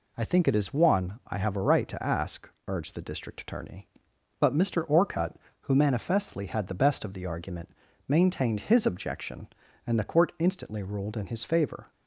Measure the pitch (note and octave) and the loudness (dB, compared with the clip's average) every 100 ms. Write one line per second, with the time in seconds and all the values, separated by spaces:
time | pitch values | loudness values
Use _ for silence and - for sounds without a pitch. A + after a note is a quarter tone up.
0 | _ - - F3+ D#3 G#2+ G2 C#3+ E3 G2 | _ -6 2 4 4 2 0 2 4 4
1 | F#2 G2+ - G2 G#2 G2 G#2+ D#3+ - - | 0 -6 -6 -2 0 0 2 2 0 -6
2 | C#3+ G#2 D2+ - - _ - F#2+ D#2+ - | -2 -2 -2 -6 -10 _ -4 -4 -4 -8
3 | - D2+ - - - D#2 - F#2+ - _ | -8 -8 -10 -14 -10 -10 -10 -14 -18 _
4 | _ _ _ _ C3 C#3+ F#3+ F3 C#3+ D#3 | _ _ _ _ 2 4 0 0 2 2
5 | G3 - E2 - _ _ - C3+ D3 B2+ | 4 0 -4 -6 _ _ 0 4 4 2
6 | - F#3+ - - G2 A2 G2 F#2 C#3 - | 0 -2 -2 -8 -4 -4 -4 2 2 2
7 | F#2+ F#2 F2+ E2 F2+ F2 E2 _ _ _ | -8 -6 -6 -6 -6 -8 -8 _ _ _
8 | - D3+ F3+ - A#2+ G#2+ - A#3 A#2+ F2+ | 0 4 4 2 0 0 2 2 2 -2
9 | - C#2 - B1+ - _ _ _ - A#2 | -6 -6 -8 -12 -14 _ _ _ -2 -2
10 | - E3 E3+ _ F3 - - G#2+ F#2+ G2+ | 2 2 2 _ 0 0 -6 -6 -4 -4
11 | G2+ G#2+ G2+ A#2 - E3 D3+ - - _ | -4 -6 -4 -2 0 2 0 -4 -14 _